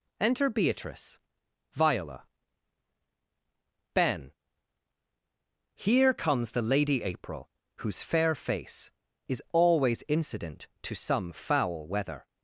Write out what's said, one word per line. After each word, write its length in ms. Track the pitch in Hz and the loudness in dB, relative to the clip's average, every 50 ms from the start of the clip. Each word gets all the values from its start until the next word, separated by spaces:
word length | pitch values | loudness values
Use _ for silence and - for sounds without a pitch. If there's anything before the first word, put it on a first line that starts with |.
| _ _ _ _ | _ _ _ _
Enter 300 | 196 226 254 - 277 269 | 0 0 2 2 0 0
Beatrice, 680 | 214 226 185 127 107 - - 78 71 - - - - _ _ _ _ _ _ _ _ _ _ _ | 2 2 2 2 2 0 -6 -8 -8 -8 -12 -12 -12 _ _ _ _ _ _ _ _ _ _ _
Viola. 540 | _ 135 160 156 131 101 85 73 67 - - _ _ _ _ _ _ _ _ _ _ _ _ _ _ _ _ _ _ _ _ _ _ _ _ _ _ _ _ _ _ _ _ _ _ | _ 2 4 4 4 2 -2 -6 -10 -14 -16 _ _ _ _ _ _ _ _ _ _ _ _ _ _ _ _ _ _ _ _ _ _ _ _ _ _ _ _ _ _ _ _ _ _
Ben. 380 | 190 175 147 104 82 69 67 _ _ _ _ _ _ _ _ _ _ _ _ _ _ _ _ _ _ _ _ _ _ _ _ _ _ _ _ _ | 2 2 2 0 -2 -6 -14 _ _ _ _ _ _ _ _ _ _ _ _ _ _ _ _ _ _ _ _ _ _ _ _ _ _ _ _ _
Here 400 | _ - 196 233 254 262 262 262 | _ 0 4 4 6 6 4 2
comes 380 | - - 160 139 123 120 - | 2 0 0 2 0 0 -2
the 100 | - 123 | -2 -2
Lady 400 | 110 110 131 147 147 139 139 123 | 0 2 2 2 2 2 0 0
April, 480 | 87 98 87 - - - 82 67 65 _ _ _ _ _ _ | 0 -4 -6 -6 -8 -10 -10 -10 -10 _ _ _ _ _ _
whose 240 | - - 107 98 - | -6 -4 -4 -4 -4
fair 340 | - - - 160 160 160 156 | -4 -2 0 2 2 2 0
face 560 | - - - 110 87 67 - - - - - _ _ _ _ _ _ _ - | -2 -2 -2 -2 -2 -4 -8 -8 -8 -8 -10 _ _ _ _ _ _ _ -4
Is 140 | 131 113 - _ - | -4 -4 -4 _ 2
always 500 | 165 170 175 170 151 135 123 117 - - | 4 6 6 6 4 4 2 0 0 0
incident 600 | - 147 165 160 - - - 90 82 76 - - _ _ _ | 0 0 0 0 -2 -4 -4 -6 -8 -8 -10 -16 _ _ _
to 140 | - - 117 | -8 -6 -6
some 360 | - - - 143 117 92 87 | -4 -2 -2 0 0 -2 -4
foul 540 | 85 - - - 147 143 113 90 85 80 76 | -8 -12 -2 0 0 0 2 0 -2 -6 -6
weather. 380 | 80 95 104 101 - 78 65 - _ _ _ | -2 -2 -2 -2 -4 -8 -12 -14 _ _ _